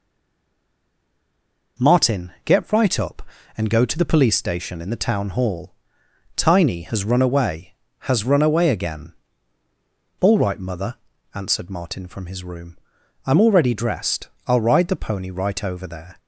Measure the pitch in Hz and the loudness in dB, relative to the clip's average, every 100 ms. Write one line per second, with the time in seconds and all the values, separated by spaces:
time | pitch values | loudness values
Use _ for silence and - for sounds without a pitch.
0 | _ _ _ _ _ _ _ _ _ _ | _ _ _ _ _ _ _ _ _ _
1 | _ _ _ _ _ _ _ _ 131 170 | _ _ _ _ _ _ _ _ 4 4
2 | - 101 90 - - 190 - 214 214 - | 2 -2 -8 -14 2 2 4 0 2 0
3 | 82 - - - - - 110 113 123 156 | -4 -6 -12 -14 -14 -4 2 2 2 0
4 | 170 160 127 - 104 87 - 85 87 117 | 2 4 4 2 -2 -4 -6 -8 -6 -4
5 | - 104 101 90 120 87 90 _ _ _ | -2 -2 -2 -2 -2 -2 -10 _ _ _
6 | _ _ _ - - 190 151 85 85 110 | _ _ _ -2 4 4 4 0 -4 -4
7 | 101 123 131 135 113 80 92 _ _ _ | 0 2 2 0 -2 -4 -12 _ _ _
8 | - 120 110 143 156 160 170 101 87 76 | -2 -2 2 2 2 2 2 0 -4 -8
9 | 80 _ _ _ _ _ _ _ _ _ | -14 _ _ _ _ _ _ _ _ _
10 | _ _ 196 214 107 101 92 87 98 - | _ _ 2 4 2 -2 -6 -4 -6 -8
11 | _ _ _ 101 98 - 90 92 87 - | _ _ _ -10 -6 -8 -6 -8 -8 -10
12 | 90 98 90 92 90 85 85 - _ _ | -10 -10 -10 -10 -10 -12 -14 -18 _ _
13 | _ _ - 147 226 196 127 110 117 80 | _ _ 2 4 6 6 4 0 -2 -4
14 | - - - _ - 123 110 143 180 185 | -6 -8 -10 _ 0 2 4 2 2 -2
15 | - 101 92 90 98 98 98 90 90 80 | -2 -4 -4 -4 -4 -4 -6 -6 -8 -10
16 | 85 - | -14 -20